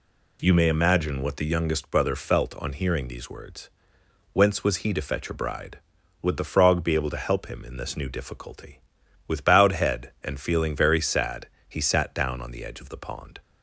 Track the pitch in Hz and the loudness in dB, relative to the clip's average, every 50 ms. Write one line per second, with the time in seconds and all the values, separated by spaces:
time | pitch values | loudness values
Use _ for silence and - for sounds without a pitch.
0 | _ _ _ _ _ _ _ _ 80 90 90 85 82 82 78 78 85 87 92 87 | _ _ _ _ _ _ _ _ 4 4 6 6 6 4 4 4 4 4 4 2
1 | 78 76 69 67 67 71 71 - 78 76 80 82 82 80 78 - - _ - 76 | 2 -2 -4 -2 -2 -4 -2 -2 -2 -2 0 0 0 0 -2 -4 -4 _ 0 2
2 | 71 71 65 69 - - 90 82 65 - - - - 73 69 69 92 90 85 73 | 2 2 -2 -4 0 2 2 2 2 -2 -6 -8 -8 -8 -4 -2 0 0 0 0
3 | 65 62 60 62 60 - - 55 55 - - - - - _ _ _ _ _ _ | -2 -6 -8 -10 -10 -12 -12 -14 -14 -14 -16 -18 -20 -20 _ _ _ _ _ _
4 | _ _ _ _ _ _ _ 90 101 104 104 - - 104 95 - - 110 104 - | _ _ _ _ _ _ _ 6 6 6 4 2 0 0 0 0 -2 -2 -2 -2
5 | - - 60 57 - - - 62 60 58 53 53 50 50 - - _ _ _ _ | -2 -4 -6 -6 -6 -10 -6 -6 -4 -6 -6 -8 -12 -14 -16 -20 _ _ _ _
6 | _ _ _ _ - 87 80 71 76 - - 98 92 92 92 87 82 85 78 78 | _ _ _ _ -2 0 0 0 -4 2 4 6 8 8 6 4 2 0 0 0
7 | 73 73 73 76 - - 98 - - - - 57 53 57 62 62 62 - - 78 | 0 -2 -6 -6 -2 0 -2 -2 -2 -8 -12 -12 -10 -12 -10 -8 -8 -6 -6 -6
8 | 71 64 60 62 60 - - - - 50 - - - 71 - _ _ _ _ _ | -6 -6 -6 -8 -10 -10 -14 -14 -14 -16 -14 -16 -18 -18 -20 _ _ _ _ _
9 | _ _ _ _ _ - 80 71 - 90 90 98 101 98 95 78 82 69 60 57 | _ _ _ _ _ -4 -4 0 4 6 8 8 8 6 4 2 0 0 0 -4
10 | - - _ _ - - 73 71 - - 82 80 80 78 76 73 78 78 82 80 | -10 -18 _ _ -10 -8 -8 -6 -2 0 0 0 0 0 0 2 2 4 4 2
11 | 78 - - 71 58 60 60 55 - - _ _ _ _ - 80 73 - - 76 | 0 -2 -2 -2 -4 -4 -8 -12 -16 -20 _ _ _ _ -8 -6 -4 0 0 0
12 | 73 - _ 80 69 64 62 62 58 60 60 58 55 55 57 - - 67 - - | -2 -2 _ -4 -4 -4 -4 -8 -8 -10 -10 -10 -10 -12 -12 -14 -14 -14 -14 -12
13 | - - 55 - - - - - _ _ _ _ | -10 -12 -12 -12 -14 -18 -20 -20 _ _ _ _